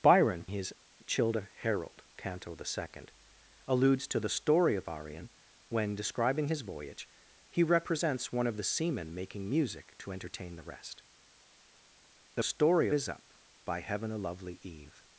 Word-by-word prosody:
Byron, 85 -1 +8
his 95 -2 -4 0.3
"Childe 115 -3 +1
Harold," - - -2
Canto 90 -3 -7
the - - -12
Second., - - -6 0.5
alludes 135 +1 +5
to - - +1
the - - -1
story 160 - +5
of 95 - -6
Arion, 75 -1 -9 0.4
when, 105 -3 0
describing 125 +8 +1
his 160 -2 0
voyage, 75 - -9 0.4
he 175 - +4
represents 165 -6 +2
one 120 0 +2
of 115 -3 -1
the 105 - -4
seamen 105 - 0
making 95 +2 -7
music 145 -4 -1
to 95 - -9
entertain 90 -2 -9
the 80 - -15
rest: - - -11 1.3
"The - - +1
story 165 +3 +5
is 145 -2 +2
up; - - -10 0.3
by 85 0 -3
Heaven 105 +4 -4
a 110 - -4
lovely 90 -1 -7
eve! 75 -5 -15
105 Hz, 150 wpm, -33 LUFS, 90-135 Hz, 1.3 s, Byron